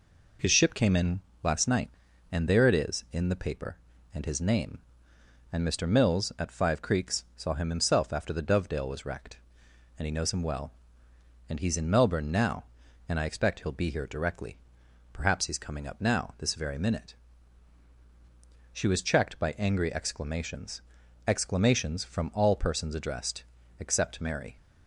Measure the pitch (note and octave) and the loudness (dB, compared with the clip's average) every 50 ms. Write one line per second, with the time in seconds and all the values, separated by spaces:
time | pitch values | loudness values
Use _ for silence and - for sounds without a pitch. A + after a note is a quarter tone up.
0 | _ _ - - - - - - - - - - E3+ E3 - - A2+ G2+ F#2 F2 | _ _ -20 -20 -20 -20 -8 -2 0 4 4 6 4 4 4 2 4 4 6 4
1 | F2+ F2 F2 G2 - - - - - E2+ D#2 - - - B2+ A2 D2 - - - | 4 2 0 -2 -6 -12 -16 -2 0 0 0 2 2 2 2 0 0 -4 -10 -20
2 | _ _ _ _ - - F2+ E2+ E2 D#2+ F#2 A2 B2+ B2+ G2 D#2 D2 - - - | _ _ _ _ -12 -4 -2 0 2 4 6 6 8 6 6 4 2 0 -6 -8
3 | - - - E2+ F2 F2+ F2+ - - D#2+ C#2+ - - A1+ - - - - - - | -10 -6 -4 -2 0 0 -2 -2 -2 -6 -6 -6 -8 -10 -12 -12 -20 -20 -20 -20
4 | - - - D#2 - E2 D2 C#2+ E2 F#2+ A#2 G2+ C#2+ G2 - - _ _ - - | -20 -12 -10 -6 -6 -4 -4 -2 0 0 2 0 0 -4 -10 -16 _ _ -20 -20
5 | - _ - - - - - - - - - E2 E2+ E2 - - E2+ E2+ G2 C3 | -20 _ -20 -20 -20 -20 -20 -20 -14 -6 -4 -2 0 -2 -2 -2 -2 2 4 4
6 | B2+ F#2 E2+ F#2+ G2+ - - - E2 - - - F#2+ E2+ D#2 - - - G#2+ F#2 | 4 4 2 0 -2 -4 -6 -8 -8 -8 -2 0 0 0 0 -2 0 0 0 0
7 | F#2 - - - - - - - - E2 D#2 D2+ E2+ E2 E2 E2 - - D#3 A#2 | 0 -2 -6 -8 -8 -12 -20 -8 -6 -4 -2 -2 -2 -2 -2 -2 0 2 2 2
8 | D2+ - D2 D2 - - D#2+ D#2+ D2+ D2+ G2 G#2 F2 - D2+ C#2+ C2+ C2 C#2 C#2 | 2 0 -4 -6 -4 -4 -6 -4 0 2 2 2 2 0 -4 -4 -4 -4 -8 -8
9 | - D2 C2 B1+ - - - - - - _ - - - - - - - - - | -8 -10 -10 -10 -12 -18 -20 -20 -20 -20 _ -20 -20 -20 -20 -20 -20 -20 -10 -6
10 | D#2 D#2 D2+ D#2+ D#2+ - - F2+ E2 D#2+ C#2+ C2 C#2+ - - - - - - - | -6 -4 -2 -2 -2 -2 -2 -2 -2 -2 -2 -4 -6 -10 -14 -20 -20 -20 -20 -20
11 | - - - - - - - - - - E2 - F#2+ F2+ D#2 E2 D#2+ E2 F#2+ A#2+ | -20 -20 -20 -20 -20 -20 -20 -20 -8 -8 -6 -2 -2 -2 0 0 0 2 4 4
12 | B2+ G2+ E2+ D#2+ D2 D2+ D#2+ G2+ A#2 F#2+ - - - - - - - - - - | 4 4 2 -2 -2 0 0 2 2 0 -2 -6 -10 -18 -20 -20 -20 -20 -20 -20
13 | - - E2+ D#2+ D#2 D#2 - - - G2+ - - - D#2+ C#2 - F2 E2 C#2 D#2 | -6 -2 -2 0 0 -2 -2 0 -2 -2 -2 -2 -8 -8 -4 -2 -2 -2 -2 -4
14 | C#2 - - D2+ E2 F2 - - - A1+ - - - - - - - - - - | -6 -6 -6 -2 -2 -2 -4 -4 -12 -12 -12 -16 -20 -20 -20 -20 -20 -20 -20 -20
15 | - - - - D#2 G2 F#2 - - - D#2+ - - - D2+ D2 C#2+ C2+ - - | -20 -18 -10 -2 0 0 2 2 -2 -6 -6 -8 -8 -8 -8 -8 -8 -8 -8 -2
16 | F#2+ A#2 A#2+ F2 - - - - - D2+ - - D#2+ D2 C#2 C#2+ F2 A#2 A2 - | 0 0 2 0 -2 -6 -10 -6 -6 -6 -4 -4 -4 -4 -2 0 0 0 0 0
17 | - - - - - - - - - - - - - - - - - - - - | -4 -14 -20 -20 -20 -20 -20 -20 -20 -20 -20 -20 -20 -20 -20 -20 -20 -20 -20 -20
18 | - - - - - - - - - - - - - - - - - G#2 F#2 - | -20 -20 -20 -20 -20 -20 -20 -20 -20 -20 -20 -20 -20 -16 -8 0 2 4 4 4
19 | - - - D3 G#2+ - - - F2 D#2 - - G#2 G2 G2 F#2 E2+ D#2+ - - | 2 4 4 4 4 2 -2 -2 -2 -2 -2 0 0 2 2 2 2 0 -2 -4
20 | - - - - D2 D2 D#2 E2+ E2 - - C#2 - - - - - - - - | -6 -6 -8 -6 -6 -4 -4 -4 -4 -6 -8 -10 -12 -12 -14 -16 -16 -20 -20 -20
21 | - - - - - - G#2 - - - G2+ F#2 G2+ A#2+ B2+ - - D#2 D#2+ F2+ | -20 -20 -20 -4 -2 0 0 0 0 -2 2 4 4 4 4 2 0 -4 -6 -6
22 | - - - - E2 D2+ - G#2 G#2 G#2 G2 - - F2+ D2+ - - D#2 D2+ D#2 | -8 -6 -4 -4 -4 -2 0 4 4 4 4 4 2 0 0 -2 -4 -4 -4 -4
23 | - D2+ C#2 A#1+ - - - - - - - - - - - - F2+ - - - | -4 -4 -6 -6 -6 -8 -8 -8 -16 -18 -20 -20 -20 -20 -14 -14 -6 -2 0 0
24 | F2 - - - E2 D#2+ D#2 C#2+ A#1+ A1 - - - - _ - - | 0 0 -2 -6 -4 -4 -4 -4 -8 -12 -16 -18 -20 -20 _ -20 -20